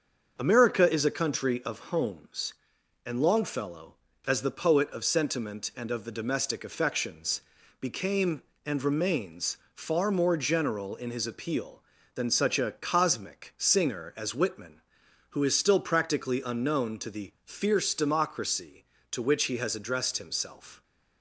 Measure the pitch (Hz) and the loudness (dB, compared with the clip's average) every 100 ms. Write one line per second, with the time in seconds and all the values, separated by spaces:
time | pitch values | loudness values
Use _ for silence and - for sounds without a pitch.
0 | _ _ _ - 131 226 240 - 175 156 | _ _ _ -2 4 8 8 8 4 6
1 | 143 - 160 - 131 123 - 107 - 170 | 2 2 0 2 0 0 -4 -10 -2 0
2 | 120 82 - - - - _ _ _ _ | 0 -4 -12 -8 -8 -10 _ _ _ _
3 | 120 120 156 220 208 127 98 82 80 _ | -6 2 4 4 0 -6 -8 -10 -16 _
4 | _ _ - 127 127 - 175 147 139 117 | _ _ -2 0 0 0 6 6 4 -2
5 | - 165 151 131 107 104 - - 113 120 | 0 0 0 -2 -4 -6 -8 -8 -6 -4
6 | 107 113 113 135 - 113 104 - 151 - | -4 -6 -2 -2 -2 -6 -8 -2 0 0
7 | 110 80 80 - _ _ - _ 127 - | -6 -6 -6 -6 _ _ -20 _ -8 -4
8 | 190 196 185 147 _ _ 151 147 143 147 | -2 0 0 -2 _ _ -4 0 2 2
9 | 185 151 95 85 - - _ - - 160 | 2 0 -4 -8 -8 -8 _ -16 -2 0
10 | 202 185 175 165 131 165 143 104 98 110 | 2 2 4 2 2 0 0 -2 -6 -6
11 | 120 120 95 - - 147 80 - _ _ | -6 -4 -6 -6 -4 -4 -4 -16 _ _
12 | _ - 120 - 139 - 117 - - 175 | _ -6 -2 2 2 2 -2 -4 0 2
13 | 180 117 92 - - _ - 196 160 95 | 2 0 -6 -18 -20 _ 2 4 2 -2
14 | 82 - 107 120 180 - 85 76 _ _ | -10 -8 -6 0 -2 -2 -18 -20 _ _
15 | _ _ _ 143 139 - - 196 - 165 | _ _ _ 0 2 2 4 2 4 0
16 | 156 147 - 127 127 120 131 151 117 110 | 2 -2 0 -2 -2 -2 0 0 -2 -4
17 | 113 104 95 _ - - 202 202 - - | -8 -8 -10 _ -20 -2 2 2 2 0
18 | 147 156 151 - 101 - 82 69 _ _ | 0 2 0 -2 -4 -4 -6 -20 _ _
19 | _ - 120 147 - 120 120 110 104 127 | _ -2 2 2 2 -2 -2 -4 -4 -2
20 | 123 - 95 - 90 - - - _ _ | -2 -4 -6 -6 -6 -10 -20 -20 _ _
21 | _ _ | _ _